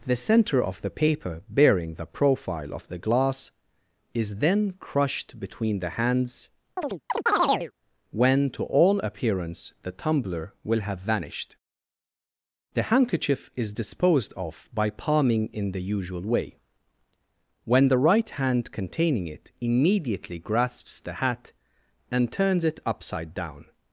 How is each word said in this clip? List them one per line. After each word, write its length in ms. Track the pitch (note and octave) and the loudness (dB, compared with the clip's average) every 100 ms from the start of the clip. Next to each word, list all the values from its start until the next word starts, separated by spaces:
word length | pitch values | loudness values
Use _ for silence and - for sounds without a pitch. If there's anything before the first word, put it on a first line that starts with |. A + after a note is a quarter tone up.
The 100 | C3 | 0
center 480 | B2 - A3+ G#3+ C3 | -2 4 4 4 2
of 180 | F#2 - | 0 -4
the 80 | G2 | -8
paper 540 | - D#3 D3+ F#2 E2 - | 0 0 0 -4 -8 -4
bearing 440 | A#2+ C#3+ F#2+ E2 | 4 6 4 -2
the 120 | D#2+ E2+ | -8 -10
profile 680 | - C#3+ C3+ - E2 D2 | 0 2 2 -2 -6 -6
of 160 | F2+ - | -10 -10
the 100 | F2+ | -8
glass 520 | G#2+ A#2+ C3+ C3 - _ _ _ _ _ _ | 0 2 0 -2 -10 _ _ _ _ _ _
is 220 | A#2 G#2+ G2+ | -2 -2 0
then 380 | D3 G#3 G#3 F3+ | 2 2 0 -4
crushed 580 | - C#3 C#3 - - A2+ | -4 0 0 -2 -8 -10
between 420 | G2 - A2 G2+ | -12 -2 -2 0
the 100 | F2 | -2
hands, 580 | G2 A#2+ B2+ B2 - - _ _ - D4 F#3 _ - - G4+ - G3 D#3 _ _ _ _ | -2 0 2 0 -4 -12 _ _ -8 -6 -6 _ -2 0 2 2 0 -2 _ _ _ _
when 400 | G#2 B2+ C3+ C#3 | 2 4 4 0
to 140 | - | -2
all 340 | G2+ C#3 F3+ G3+ | 0 4 4 4
appearance 720 | G#2 - A#2+ F#2+ E2+ E2+ - _ | -2 -2 0 0 -2 -6 -10 _
the 100 | - | -12
tumbler 640 | - D3+ D#3 G#2+ E2+ E2+ _ | -6 0 0 0 -6 -8 _
will 160 | G#2+ A2 | -2 -2
have 200 | G2+ F#2+ | -2 -4
vanished. 560 | F#2+ G#2+ D2 - - - _ _ _ _ _ _ _ _ _ _ _ | -2 -2 -4 -10 -12 -16 _ _ _ _ _ _ _ _ _ _ _
The 100 | A#2 | -4
handkerchief 680 | G#2+ B3 B3+ E3 - C3+ - - | 2 2 4 0 0 -2 -4 -4
is 160 | A2 | -4
disposed 600 | G#2+ - - F3+ D3+ - | -4 -6 0 2 4 0
of 360 | - E2+ - - | -6 -8 -10 -8
by 160 | A2 G#2+ | -2 -2
palming 600 | - - D3+ C3 A2+ A2 | -2 0 2 4 2 0
in 200 | A2 G2+ | -2 -4
the 100 | F#2 | -2
usual 400 | F#2 G2+ F#2 F2+ | -2 -2 -2 -6
way, 340 | G2 A#2 D2+ _ _ _ _ _ _ _ _ _ _ _ | 0 -2 -2 _ _ _ _ _ _ _ _ _ _ _
when 240 | - B2+ C3+ | 0 4 6
the 100 | B2+ | 6
right 300 | C#3+ G#3+ - | 4 4 0
hand 420 | - C3 B2 A#2+ | -2 0 0 -2
containing 560 | - F#2+ - E3+ A#2+ E2+ | -6 -4 0 0 0 -4
it 240 | D2+ - _ | -8 -18 _
immediately 800 | A#2+ A#2+ D#3 G#3 C#3 F#2+ - E2+ | 0 2 4 2 0 -6 -6 -10
grasps 640 | - A2 B2 - - - | -2 0 0 -4 -16 -14
the 120 | - | -12
hat 380 | E2 C3 A#2+ - _ _ _ _ _ _ | -4 -4 -4 -10 _ _ _ _ _ _
and 220 | B2+ A#2+ | 0 0
turns 320 | - G3 F#3 | 0 0 2
it 160 | D#3+ - A#2 | 0 -2 -6
upside 480 | G#2+ - E2+ E2 | -4 -6 -6 -6
down. 320 | E2 E2+ D2 - _ _ | -6 -8 -10 -20 _ _